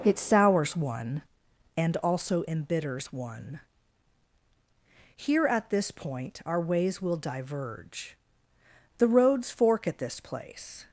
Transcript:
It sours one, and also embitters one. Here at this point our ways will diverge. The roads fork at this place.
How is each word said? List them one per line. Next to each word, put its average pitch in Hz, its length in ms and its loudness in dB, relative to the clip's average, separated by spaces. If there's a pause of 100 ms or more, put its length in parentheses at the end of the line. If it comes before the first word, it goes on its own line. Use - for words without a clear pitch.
It 196 140 4
sours 196 580 4
one, 131 460 -4 (560)
and 165 200 0
also 175 500 0
embitters 151 640 -4
one. 117 460 -10 (1600)
Here 311 300 2
at - 240 0
this 202 220 0
point 131 520 -8
our 170 160 -2
ways 175 420 0
will 175 160 0
diverge. 131 1000 -8 (800)
The 233 100 4
roads 247 440 4
fork 226 380 2
at 156 120 -4
this 120 220 -8
place. - 720 -12